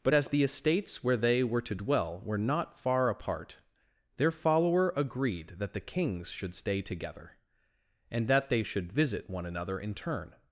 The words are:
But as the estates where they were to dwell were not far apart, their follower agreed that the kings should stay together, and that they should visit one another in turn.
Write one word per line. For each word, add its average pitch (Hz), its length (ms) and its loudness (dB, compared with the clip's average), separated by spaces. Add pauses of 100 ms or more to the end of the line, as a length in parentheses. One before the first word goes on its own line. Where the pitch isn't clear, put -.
But 139 120 4
as 143 160 4
the 143 140 4
estates 165 600 0
where 123 140 4
they 120 260 4
were 120 180 0
to 104 140 -4
dwell 98 460 0
were 107 180 -2
not 135 400 -2
far 127 320 2
apart, 85 480 -6 (580)
their 160 160 2
follower 170 640 2
agreed 123 600 -2
that 101 160 -4
the 101 60 -2
kings 104 500 -4
should 90 240 -8
stay 98 280 -2
together, 82 560 -10 (720)
and 117 180 -2
that 135 220 2
they 117 120 4
should 92 300 -4
visit 123 380 0
one 90 160 -4
another 87 340 -4
in 104 140 -6
turn. 117 400 -6 (180)